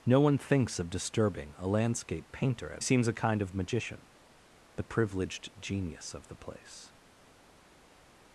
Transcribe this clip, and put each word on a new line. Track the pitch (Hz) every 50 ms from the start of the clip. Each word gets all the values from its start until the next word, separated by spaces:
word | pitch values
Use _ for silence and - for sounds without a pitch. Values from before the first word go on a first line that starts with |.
| _
No | 123 123 139
one | 147 147 143 131
thinks | - - 143 139 120 - - -
of | 87 85
disturbing | 95 87 - - - 113 110 104 85 82 71 73 73 -
a | 90
landscape | 95 101 107 113 117 117 - - - 87 80 - -
painter | - - 135 135 120 - - 78
at | 78 78
seems | - - 131 127 117
a | 117
kind | 113 - - 113 107 107
of | 101 92 90
magician, | 98 92 - - 113 - - - - - - - - - - - - - - - - - - -
the | -
privileged | - - - 117 113 101 95 92 92 80 - - - - - -
genius | - - 98 98 95 85 71 - - - -
of | 71 - -
the | 92
place. | - - - - - - - - - - - - - - - - - - - - - - - - - - - - - - - - - - - - - - -